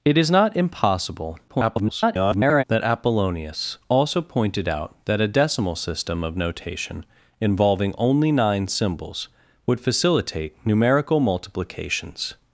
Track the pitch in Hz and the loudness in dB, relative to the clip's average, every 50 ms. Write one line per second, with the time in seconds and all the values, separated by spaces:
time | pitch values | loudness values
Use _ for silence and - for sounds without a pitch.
0 | _ 147 147 160 165 151 180 190 214 214 214 180 180 175 - - - 101 95 90 | _ 4 4 4 4 4 4 4 4 4 2 0 0 0 0 2 2 2 2 2
1 | - - 82 - 80 80 82 - _ _ - 135 113 113 - 104 101 107 - - | -2 -8 -8 -8 -8 -10 -10 -12 _ _ -2 0 0 0 0 0 -2 -2 0 0
2 | - 233 208 95 95 98 104 104 123 143 156 143 127 - 113 110 - 113 117 - | 0 0 0 2 0 0 2 2 2 4 2 2 2 2 0 0 2 0 -2 0
3 | - 120 117 107 98 92 87 82 78 76 76 - - - - - _ _ 127 131 | 0 0 2 2 0 0 -2 -4 -8 -8 -8 -8 -8 -10 -10 -14 _ _ 2 2
4 | 147 143 - 180 160 - - 127 110 104 95 104 87 85 78 76 78 - - _ | 2 2 -2 -4 -4 -2 -2 0 0 0 -2 -2 -2 -2 -4 -4 -6 -10 -12 _
5 | _ - 107 104 107 104 104 139 143 156 - - 104 90 82 - - 87 80 - | _ -2 0 0 0 2 2 2 2 2 0 -2 -2 -2 -2 -4 -6 -6 -6 -6
6 | - - 85 85 82 82 82 90 87 85 85 - - 85 - - - - 87 85 | -4 -4 -4 -4 -4 -4 -2 -2 -2 -2 -4 -6 -10 -10 -8 -8 -10 -10 -10 -14
7 | - _ _ _ _ _ _ _ 110 107 98 92 101 101 98 92 101 98 - - | -14 _ _ _ _ _ _ _ 0 0 2 4 4 4 4 2 0 -4 -2 0
8 | 117 127 135 147 151 156 151 135 113 104 104 98 98 98 - - 117 98 85 78 | 0 2 2 2 2 2 2 2 2 2 0 0 -2 -4 -2 -2 -2 -2 -2 -4
9 | 80 80 - - - - _ _ _ _ _ _ _ - 123 - - - - - | -8 -10 -10 -12 -12 -14 _ _ _ _ _ _ _ -2 -2 0 0 -2 -2 2
10 | - 180 170 127 95 - - 80 78 78 _ _ - 113 107 107 117 120 135 143 | 2 2 2 2 -2 -2 -6 -6 -8 -8 _ _ 0 2 2 4 4 4 4 2
11 | 147 - 160 151 135 107 90 90 - - _ 95 90 - - - 82 82 - - | 2 2 0 2 2 2 0 -2 -4 -8 _ -6 -6 -6 -8 -12 -6 -6 -6 -6
12 | - 85 80 - - - - _ _ _ | -6 -10 -12 -12 -12 -12 -12 _ _ _